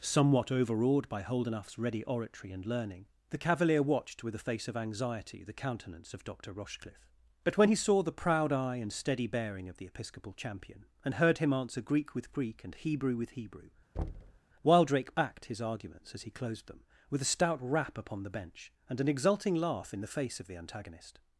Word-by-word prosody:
Somewhat 140 -4 +5
overawed 125 +2 +3
by 105 -2 -5
Holdenough's 115 -2 -3
ready 115 -1 -2
oratory 115 -6 -5
and 95 0 -10
learning, 110 -5 -4 0.2
the 155 - -5
cavalier 160 -1 +4
watched 150 -3 -1
with 115 -1 -5
a 110 +3 -7
face 110 -4 -3
of 125 - -6
anxiety 115 -1 -5
the 105 - -12
countenance 100 -11 -7
of - - -16
Doctor - - -11
Rochecliffe; 65 0 -12 0.3
but 175 - +2
when 210 +1 +9
he 220 - +6
saw 200 0 +5
the 160 -3 -2
proud 155 -4 +2
eye 130 -2 0
and 105 -4 -5
steady 130 -4 -1
bearing 105 -5 -4
of 90 - -15
the 95 - -12
Episcopal - - -12
champion, 95 +1 -11 0.2
and 135 - -1
heard 165 -1 +6
him 150 -3 +3
answer 130 -1 -2
Greek 145 +6 0
with 125 - -6
Greek, 120 -6 -5
and - - -13
Hebrew 135 -6 -1
with 115 0 -4
Hebrew, 115 -8 -13 0.9
Wildrake 150 -5 +6
backed 165 -4 -1
his 120 -1 -7
arguments 110 -1 -8
as - - -10
he - - -13
closed 115 -3 -7
them, - - -19 0.3
with 145 -1 -1
a 135 - +4
stout 165 -6 +2
rap 150 +5 0
upon 105 -2 -8
the 100 - -9
bench, 95 - -11 0.2
and 130 +1 -4
an 135 - +2
exulting 195 +7 +3
laugh 165 -7 -1
in 100 - -6
the 105 - -8
face 135 -6 -4
of - - -13
the 95 - -11
antagonist. 85 0 -14
125 Hz, 200 wpm, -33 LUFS, 110-145 Hz, 0.9 s, when